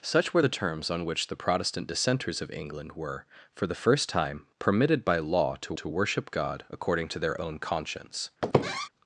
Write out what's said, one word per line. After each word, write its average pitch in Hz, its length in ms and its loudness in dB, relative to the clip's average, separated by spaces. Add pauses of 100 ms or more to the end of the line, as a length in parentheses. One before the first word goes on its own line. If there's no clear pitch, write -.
Such - 300 2
were 170 80 6
the 143 100 6
terms 80 400 -2
on 85 160 -2
which 80 220 -2
the 82 80 -6
Protestant 90 520 0
dissenters 90 540 0
of 76 100 -8
England 76 420 -8
were, 71 320 -8 (280)
for - 140 -2
the 85 80 -4
first - 340 4
time, 73 380 0 (140)
permitted 120 420 4
by 85 160 4
law 78 420 2
to - 140 -8
to - 120 -8
worship 87 420 0
God 69 400 -2
according 85 400 0
to 85 100 -6
their 80 220 0
own 80 160 -4
conscience. - 720 -4 (760)